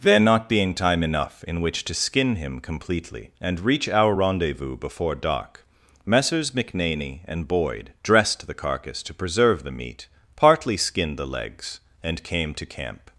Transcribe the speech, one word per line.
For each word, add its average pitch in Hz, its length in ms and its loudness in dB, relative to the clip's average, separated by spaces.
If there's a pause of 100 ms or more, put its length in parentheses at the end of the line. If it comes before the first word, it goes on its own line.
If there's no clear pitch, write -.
There 101 160 6
not 110 300 6
being 95 240 2
time 87 300 2
enough 78 420 -2
in 85 160 -4
which 82 220 -2
to 85 120 -6
skin 131 420 0
him 67 240 -6
completely - 680 -6 (100)
and 90 180 -4
reach 131 300 0
our 107 260 4
rendezvous 82 640 0
before 73 380 -4
dark, 69 500 -6 (400)
Messrs 139 460 0
McNaney 82 760 -4
and 80 220 -6
Boyd 73 460 -2 (100)
dressed 107 420 4
the - 80 -10
carcass 69 500 -6
to - 100 -12
preserve 92 500 2
the 69 80 -8
meat, 62 360 -12 (280)
partly 147 400 4
skinned 80 420 -2
the 69 80 -4
legs, 60 540 -10 (240)
and 82 220 -4
came 80 300 -4
to - 100 -10
camp. 58 540 -12